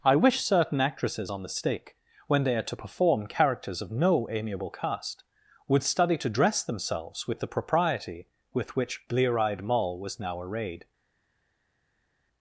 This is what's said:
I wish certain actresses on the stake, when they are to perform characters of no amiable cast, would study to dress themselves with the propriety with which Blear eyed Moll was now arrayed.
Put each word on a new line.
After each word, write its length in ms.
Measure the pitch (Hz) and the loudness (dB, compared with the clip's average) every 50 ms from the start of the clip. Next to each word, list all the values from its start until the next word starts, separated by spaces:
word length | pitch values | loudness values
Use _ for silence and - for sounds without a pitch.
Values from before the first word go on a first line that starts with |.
| - | 6
I 120 | 135 139 | 6 6
wish 240 | 151 208 262 247 - | 8 6 4 4 2
certain 400 | - - 202 175 156 - 151 135 | 0 2 4 4 4 2 2 0
actresses 520 | 131 143 139 - - 113 - - 101 92 | 0 0 0 -2 -4 -2 -2 -4 -6 -6
on 120 | 101 98 | -6 -6
the 80 | 95 92 | -8 -8
stake, 460 | - - - 147 120 - _ - _ _ _ _ _ _ - | -8 -4 -2 -2 -2 -2 _ -16 _ _ _ _ _ _ 0
when 160 | - 147 139 135 | 2 2 2 4
they 120 | 131 120 | 2 2
are 60 | 113 107 | 0 -2
to 120 | - 120 | -4 -8
perform 520 | - 104 101 - - 180 175 143 107 104 | -8 -10 -14 0 2 4 4 4 2 0
characters 540 | 104 - - 156 139 123 - - - 92 - | -6 2 2 4 4 4 -2 -4 -8 -6 -6
of 120 | 104 90 | -6 -4
no 360 | 107 123 160 190 180 135 113 - | 0 2 4 4 4 2 0 -2
amiable 400 | 110 107 107 110 101 90 95 87 | -4 -4 -2 -4 -4 -4 -6 -8
cast, 540 | - - - 156 120 - - - - _ _ _ _ _ _ _ _ _ _ - | -6 -6 -4 -4 -4 -6 -8 -12 -14 _ _ _ _ _ _ _ _ _ _ 2
would 160 | 135 139 - | 2 2 2
study 340 | - - - 175 170 175 139 | 0 2 2 4 4 2 0
to 120 | - 123 | 0 -2
dress 320 | 104 120 156 208 214 - | 2 4 2 4 2 0
themselves 640 | - - 123 98 - - 104 82 82 85 - - - | -4 -4 -6 -6 -4 -4 -4 -6 -6 -8 -12 -8 -6
with 140 | - 117 - | -6 -4 -4
the 80 | - - | -6 -4
propriety 800 | - 120 - - - 165 180 165 135 104 - - 85 85 - _ _ _ _ _ | -4 -4 0 2 2 2 2 2 -2 -2 -6 -10 -12 -12 -14 _ _ _ _ _
with 220 | _ 127 110 - - | _ -4 -4 -2 -2
which 320 | 131 123 - - - _ | -4 -2 -2 -6 -12 _
Blear 300 | _ 120 127 127 123 120 | _ 0 2 2 2 2
eyed 260 | 113 110 107 104 95 | 2 2 0 0 -4
Moll 360 | 98 107 120 117 101 90 90 87 | -2 0 0 0 0 -2 -4 -6
was 200 | 98 98 - - | -8 -10 -8 -6
now 220 | 92 90 87 87 | -6 -6 -6 -6
arrayed. 460 | 90 92 104 117 110 92 85 85 - _ _ _ _ _ _ _ _ _ _ _ _ _ _ _ _ _ _ _ _ _ _ _ _ _ _ _ _ _ _ _ | -6 -6 -6 -6 -6 -6 -8 -10 -14 _ _ _ _ _ _ _ _ _ _ _ _ _ _ _ _ _ _ _ _ _ _ _ _ _ _ _ _ _ _ _